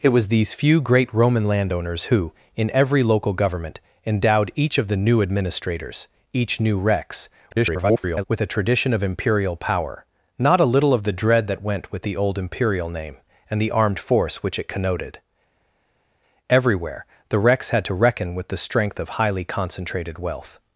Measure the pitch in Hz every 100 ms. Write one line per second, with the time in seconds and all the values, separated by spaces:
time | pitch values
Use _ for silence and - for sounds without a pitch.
0 | 139 123 101 113 107 - 147 160 120 127
1 | 127 110 120 120 104 101 98 87 87 87
2 | - 113 82 _ _ - 110 131 135 139
3 | 117 107 107 95 98 87 82 - _ _
4 | 113 104 110 107 101 - 147 - 101 98
5 | 104 117 98 98 92 - - 85 67 -
6 | - _ _ 127 120 - 110 101 101 92
7 | - - - _ _ - 87 80 95 113
8 | 90 82 95 - 98 - 98 123 135 113
9 | 98 90 - 107 98 85 113 92 76 52
10 | _ _ _ - 127 180 139 131 143 123
11 | 104 92 110 117 104 95 104 98 - 95
12 | 104 95 101 95 92 - 117 95 85 85
13 | 78 - _ _ _ 107 110 113 107 98
14 | - 120 82 - 98 - - 101 95 87
15 | 69 - _ _ _ _ _ _ _ _
16 | _ _ _ _ - 127 123 95 82 67
17 | - _ _ 107 113 131 - 113 - 92
18 | 120 - 90 90 - 92 - 120 104 -
19 | 82 - 110 95 87 - 90 - 90 92
20 | 85 80 87 69 - - _